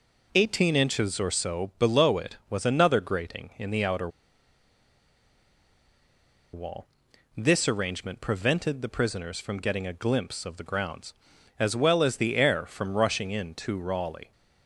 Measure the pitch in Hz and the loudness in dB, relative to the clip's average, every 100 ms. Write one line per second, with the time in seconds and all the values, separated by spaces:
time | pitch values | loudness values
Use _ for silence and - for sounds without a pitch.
0 | _ _ _ 185 214 - 175 147 135 - | _ _ _ 4 4 2 4 4 2 2
1 | 101 - 92 - 95 85 95 _ 117 120 | -2 0 -2 -2 -2 -4 -6 _ 4 6
2 | 156 92 80 - _ 98 123 139 170 120 | 4 2 -4 -14 _ -2 0 4 4 4
3 | 90 92 85 - - - 101 107 98 92 | 2 -4 -4 -12 -14 -10 -4 0 0 0
4 | 87 - _ _ _ _ _ _ _ _ | -4 -10 _ _ _ _ _ _ _ _
5 | _ _ _ _ _ _ _ _ _ _ | _ _ _ _ _ _ _ _ _ _
6 | _ _ _ _ _ 87 85 82 - _ | _ _ _ _ _ -10 -10 -10 -16 _
7 | _ _ _ - 117 170 - 104 92 90 | _ _ _ -2 2 2 2 0 -2 -4
8 | 95 - - 98 110 165 160 139 123 - | -8 -8 -4 0 2 0 -2 -4 -6 -2
9 | 117 98 85 85 - 98 104 98 92 87 | -2 -2 -8 -10 -8 -4 -2 -2 -4 -4
10 | 113 127 87 - 110 90 98 98 92 82 | 0 0 -2 -10 -10 -12 -6 -4 -4 -8
11 | - _ _ _ _ - 107 113 156 170 | -16 _ _ _ _ -2 0 4 4 4
12 | 143 - 117 117 139 87 85 - 95 98 | 2 2 0 4 2 2 -6 -6 -2 2
13 | 110 - 92 107 85 80 - 98 90 92 | 2 2 -4 -6 -6 -8 -6 -4 -2 -4
14 | 85 80 - _ _ _ | -4 -8 -18 _ _ _